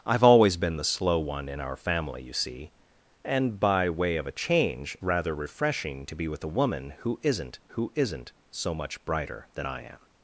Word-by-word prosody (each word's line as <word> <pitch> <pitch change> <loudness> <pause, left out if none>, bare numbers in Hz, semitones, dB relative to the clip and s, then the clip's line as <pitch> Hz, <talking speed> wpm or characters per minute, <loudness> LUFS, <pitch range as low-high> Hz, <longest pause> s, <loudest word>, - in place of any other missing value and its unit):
I've 120 +2 +2
always 115 -7 +10
been 85 -2 -1
the 75 - -6
slow 85 +2 +2
one 70 -2 -5
in 70 0 -8
our 65 -1 -5
family, 75 -7 -3
you 60 -1 -14
see, 70 +5 -3 0.5
and 130 -6 0
by 95 -3 +4
way 85 0 0
of 75 - -4
a 70 - -6
change 70 - 0
rather 90 -3 0
refreshing 75 - -3
to 80 - -10
be 80 0 -4
with 75 0 -7
a - - -4
woman 70 -2 -1
who - - -3
isn't 60 - -1
who - - -4
isn't - - -2 0.2
so 85 - -3
much 75 -2 -8
brighter - - -4
than 70 - -6
I 65 -2 -6
am. - - -18
80 Hz, 200 wpm, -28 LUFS, 70-90 Hz, 0.5 s, always